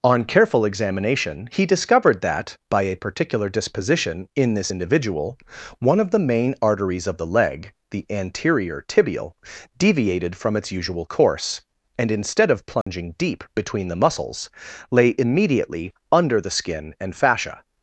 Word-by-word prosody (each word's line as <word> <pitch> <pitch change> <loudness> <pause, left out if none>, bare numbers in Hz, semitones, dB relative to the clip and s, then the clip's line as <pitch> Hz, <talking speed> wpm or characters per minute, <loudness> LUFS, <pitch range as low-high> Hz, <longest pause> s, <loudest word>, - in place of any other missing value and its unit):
On 125 -2 +4
careful 215 - +4
examination 105 +2 -2
he 195 0 +1
discovered 190 - +4
that, - - -3
by 100 - +2
a 95 -1 -2
particular 100 +2 -3
disposition 95 -1 -2
in 125 -5 +2
this 100 -1 -2
individual, 90 -3 -2 0.4
one 135 - +4
of 210 -4 0
the 225 - +4
main 125 - +1
arteries 100 -5 0
of - - -3
the 80 - -7
leg 85 - 0 0.2
(the - - -6
anterior 105 - -2
tibial) 485 +2 +1 0.4
deviated 100 - +2
from 110 +1 -2
its 105 - -4
usual 90 -2 -5
course, - - +1 0.4
and 120 -3 0
instead 105 -2 +2
of - - +1
plunging 90 -3 -6
deep - - -3
between 100 -3 -4
the 85 -1 -5
muscles, - - 0 0.4
lay 120 -1 +5
immediately 120 - 0 0.2
under 165 -7 +4
the 100 - -8
skin 80 -4 -4
and - - -8
fascia. - - +1
105 Hz, 150 wpm, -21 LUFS, 90-130 Hz, 0.4 s, lay